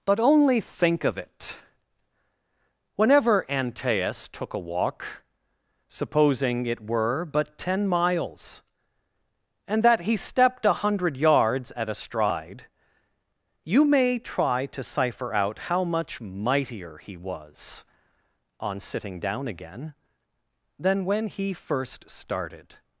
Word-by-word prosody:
But 200 +2 +2
only 275 0 +6
think 170 -5 0
of - - 0
it! - - -10 1.4
Whenever 220 - +5
Antaeus 125 -7 -1
took - - -10
a - - -3
walk, 85 +1 -4 0.6
supposing 135 -5 +1
it 120 -1 -3
were 115 +7 -1
but 150 -2 -2
ten 190 +3 -1
miles, 175 -1 -1 1.0
and 215 +2 0
that 235 -3 +6
he 220 +6 +1
stepped 255 +3 +2
a 210 - +4
hundred 185 -8 0
yards 130 -4 +3
at 115 -2 -4
a 110 - -3
stride, - - -3 1.0
you 245 - +5
may 260 -4 +4
try 130 - -1
to 135 -1 -8
cipher 125 -2 -3
out 105 +1 0
how 180 +2 +2
much 165 -2 -3
mightier 105 - -3
he 95 +4 -14
was, 85 -4 -10 0.7
on 100 -1 -5
sitting 95 -2 -6
down 105 +10 -3
again, 115 - -10 0.9
than 190 +1 +1
when 210 +3 0
he 195 -1 -4
first 130 -6 -6
started. - - -8
150 Hz, 120 wpm, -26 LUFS, -, 1.4 s, only